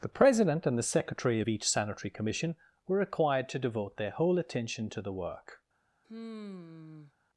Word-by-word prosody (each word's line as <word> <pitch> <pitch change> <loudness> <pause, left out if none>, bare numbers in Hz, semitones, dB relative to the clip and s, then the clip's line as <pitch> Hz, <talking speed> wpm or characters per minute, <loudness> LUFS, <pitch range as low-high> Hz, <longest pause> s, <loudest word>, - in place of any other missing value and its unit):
The - - -6
President 220 - +5
and 125 -6 +2
the - - 0
Secretary 125 -7 +1
of 105 +1 -1
each 105 -2 0
Sanitary 105 -1 0
Commission 110 - -3 0.3
were 190 +1 +1
required 150 -9 +1
to 140 - -4
devote 110 -6 -4
their 105 -2 -4
whole 175 +3 +2
attention 120 -10 -4
to - - -8
the 100 - -7
work. 95 - -10
130 Hz, 155 wpm, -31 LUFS, 110-165 Hz, 0.3 s, President